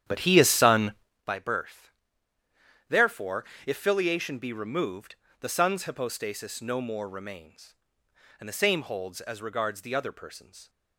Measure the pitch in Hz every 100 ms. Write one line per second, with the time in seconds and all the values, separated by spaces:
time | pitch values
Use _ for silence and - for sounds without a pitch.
0 | _ 101 180 180 127 - 120 110 104 -
1 | _ _ - 98 120 104 - - - _
2 | _ _ _ _ _ _ _ _ _ 175
3 | 233 - 95 98 - - - 139 202 196
4 | 175 170 - 131 123 110 107 151 131 92
5 | - - _ _ 123 - 180 190 165 139
6 | 123 - 107 101 107 - 117 127 120 107
7 | 101 95 101 92 80 - - _ _ _
8 | _ _ - - - - 202 175 135 101
9 | 92 90 - 110 110 113 107 104 120 131
10 | 123 - 80 - 62 - - _ _